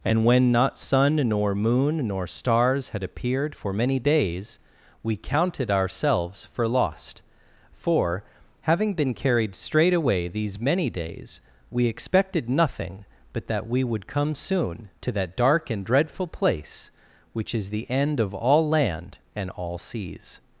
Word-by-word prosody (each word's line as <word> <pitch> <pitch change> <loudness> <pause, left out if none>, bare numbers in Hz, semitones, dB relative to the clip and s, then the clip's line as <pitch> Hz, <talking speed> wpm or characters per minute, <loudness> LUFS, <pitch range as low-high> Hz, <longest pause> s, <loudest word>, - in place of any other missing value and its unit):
And 110 0 +2
when 125 +1 +6
not 120 +3 +3
sun 140 +3 +4
nor 105 -7 +1
moon 125 +7 +1
nor 95 -2 -3
stars 125 +8 +1
had 100 -2 -6
appeared 130 +9 -3
for 100 - -5
many 125 +6 +1
days, 115 - 0 0.4
we 110 -1 -1
counted 145 - -1
ourselves 95 -1 0
for 120 -2 0
lost; 115 -10 -1 0.5
for, 100 - 0 0.4
having 195 +6 +2
been 145 -6 +1
carried 120 -6 +1
straight 155 - +3
away 120 - +2
these 105 +2 -4
many 150 - +1
days, 85 -2 -7 0.3
we 120 0 +1
expected 170 - +1
nothing 125 - 0 0.3
but - - -6
that - - -3
we 125 +3 +1
would 110 -6 -3
come 145 +2 -1
soon 140 - -1
to - - -2
that 95 -3 -3
dark 135 +7 +3
and 100 -5 -3
dreadful 145 - +1
place 90 - -2 0.4
which 115 +1 -4
is 100 -4 -2
the 105 +3 -5
end 140 +2 +1
of 105 -3 0
all 140 +10 +4
land 140 - 0 0.2
and 95 -3 -4
all 85 -1 -6
seas." 90 -1 -8
120 Hz, 150 wpm, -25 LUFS, 100-145 Hz, 0.5 s, when